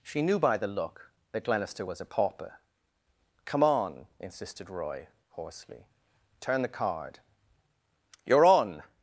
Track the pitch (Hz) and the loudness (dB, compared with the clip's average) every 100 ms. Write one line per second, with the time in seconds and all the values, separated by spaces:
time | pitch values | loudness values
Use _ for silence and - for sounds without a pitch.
0 | - 151 160 202 147 107 104 101 82 - | -6 -2 0 2 2 2 -2 -4 -6 -10
1 | - _ _ 110 - 107 98 - 92 87 | -20 _ _ -8 -2 -2 -4 -8 -8 -8
2 | - - 98 - 87 - _ _ _ _ | -6 0 0 -2 -16 -18 _ _ _ _
3 | _ _ _ _ - 143 151 139 95 64 | _ _ _ _ -4 2 4 4 0 -8
4 | 78 _ 92 - 90 - 92 90 78 69 | -20 _ -14 -12 -14 -14 -10 -8 -6 -8
5 | 78 _ _ - 80 - - - - _ | -14 _ _ -12 -12 -14 -20 -20 -20 _
6 | _ _ _ _ - 131 123 - 107 80 | _ _ _ _ -4 -2 -2 -4 -4 -4
7 | 69 - _ _ _ _ _ _ _ _ | -10 -16 _ _ _ _ _ _ _ _
8 | _ - - 135 175 185 107 76 - _ | _ -20 4 8 8 8 4 -8 -16 _